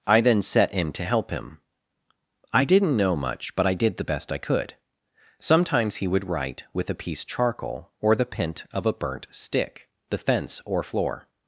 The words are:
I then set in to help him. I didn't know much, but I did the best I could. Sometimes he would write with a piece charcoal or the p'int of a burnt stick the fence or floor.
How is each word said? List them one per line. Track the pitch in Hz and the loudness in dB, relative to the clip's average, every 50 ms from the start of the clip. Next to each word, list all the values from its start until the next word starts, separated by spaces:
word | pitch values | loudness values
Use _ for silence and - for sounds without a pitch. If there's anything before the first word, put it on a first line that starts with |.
| _ | _
I | - 107 113 | 4 4 6
then | 113 123 113 104 | 6 6 4 4
set | 98 - - - - - - | 2 2 4 4 2 4 2
in | 95 85 78 - | -2 -2 -2 -2
to | - 90 | -4 -2
help | 92 120 113 - - | 0 0 -2 0 -2
him. | 90 65 55 64 78 _ _ _ _ _ _ _ _ _ _ _ _ _ _ _ _ _ _ _ - | -6 -8 -8 -10 -18 _ _ _ _ _ _ _ _ _ _ _ _ _ _ _ _ _ _ _ 0
I | 120 139 | 2 4
didn't | 135 180 202 202 165 135 | 4 4 4 4 4 2
know | 107 98 95 87 | 4 4 2 2
much, | 76 67 64 57 - - - _ | 0 0 -4 -4 -6 -10 -6 _
but | - 90 | 0 0
I | 95 95 | 0 2
did | 87 113 110 - | 2 0 0 0
the | - 87 | -2 -4
best | - 76 73 - - | -4 -4 -4 -4 -6
I | 76 | -6
could. | 73 - - 143 - - - - _ _ _ _ _ _ _ _ _ _ _ _ _ | -8 -4 -2 -2 -2 -2 -6 -12 _ _ _ _ _ _ _ _ _ _ _ _ _
Sometimes | - - 160 165 180 - 151 123 113 107 - | 2 4 4 4 4 2 0 0 0 0 -2
he | - 101 | -2 0
would | 90 90 98 98 | 0 0 0 0
write | 92 85 76 67 67 65 - - _ _ | 0 -4 -4 -4 -6 -8 -12 -18 _ _
with | 90 87 - | -4 -2 -2
a | 90 | -4
piece | - - 90 78 - - | -4 -4 -6 -4 -4 -6
charcoal | - - - 123 120 113 - - 57 60 67 76 _ _ _ | -8 -2 0 0 0 -2 -4 -8 -8 -8 -10 -12 _ _ _
or | - 107 110 | 2 2 4
the | 110 123 | 4 2
p'int | - - - 87 80 80 - - _ | -4 -2 -2 -2 -2 -2 -6 -10 _
of | - 98 90 | -6 -2 -2
a | 110 107 | -2 -2
burnt | _ 78 69 65 64 - _ | _ -4 -4 -4 -6 -10 _
stick | - - - - - 135 - - _ - - _ _ _ _ _ | -4 -4 -4 0 0 -2 -2 -2 _ -20 -20 _ _ _ _ _
the | 101 | -6
fence | 95 - - 127 101 73 71 - - - | -2 0 0 0 0 0 -4 -6 -6 -4
or | - 95 90 | -2 -4 -4
floor. | 80 - - 107 90 69 53 - - _ _ _ _ | -4 -2 -2 -2 -2 -2 -4 -6 -12 _ _ _ _